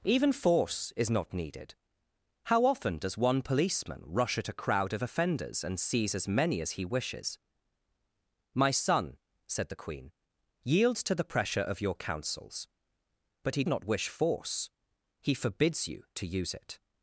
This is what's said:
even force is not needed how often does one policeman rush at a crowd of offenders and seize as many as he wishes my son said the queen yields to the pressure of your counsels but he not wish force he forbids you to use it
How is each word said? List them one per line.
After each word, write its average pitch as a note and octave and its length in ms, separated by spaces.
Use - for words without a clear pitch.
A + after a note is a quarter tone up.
even B3+ 300
force - 600
is A#2 140
not G#2+ 240
needed D2+ 420
how A#3 200
often B2 320
does F#2+ 200
one B2+ 240
policeman - 640
rush G#2+ 340
at A2 120
a G#2+ 40
crowd G2 400
of G#2+ 100
offenders D3 600
and F#2 160
seize A2 360
as F#2+ 120
many A2+ 320
as D#2 120
he F#2+ 140
wishes - 520
my C3+ 160
son A2 480
said - 240
the - 120
queen C2+ 300
yields A3 400
to F#3+ 120
the E3+ 140
pressure - 380
of G2 140
your G2 140
counsels - 720
but C3+ 120
he C#3+ 100
not C#3+ 180
wish G#2 240
force - 640
he C#3+ 140
forbids D3 520
you - 180
to - 120
use F2+ 280
it - 240